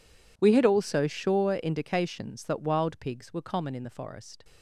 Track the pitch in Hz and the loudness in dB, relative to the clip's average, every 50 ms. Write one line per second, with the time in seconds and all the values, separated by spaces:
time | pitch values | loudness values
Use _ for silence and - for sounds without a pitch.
0 | _ - - - - - - _ 185 208 214 262 262 208 202 208 196 - - 147 | _ -20 -20 -20 -20 -20 -2 _ 6 8 8 8 6 6 4 4 0 0 0 0
1 | 143 151 - - - 190 190 196 196 196 196 - - 160 160 151 - - - 180 | 0 0 -4 -4 -2 0 2 2 2 0 -2 -2 -2 -4 -4 -4 -4 -2 -2 -2
2 | 180 170 - - - - 208 226 - - 151 - 143 156 156 156 160 160 156 - | -2 -2 -6 -10 -12 -12 -12 -12 -6 -6 -6 -4 -2 0 0 0 0 -2 -4 -6
3 | - 135 120 123 - - - 170 - - - 180 160 139 127 123 123 120 - - | -8 -8 -8 -8 -12 -10 -10 -10 -8 -4 -4 -4 -4 -4 -6 -8 -10 -10 -10 -12
4 | 127 104 - - - - - - - - - - | -12 -12 -12 -14 -16 -18 -20 -20 -20 -20 -20 -20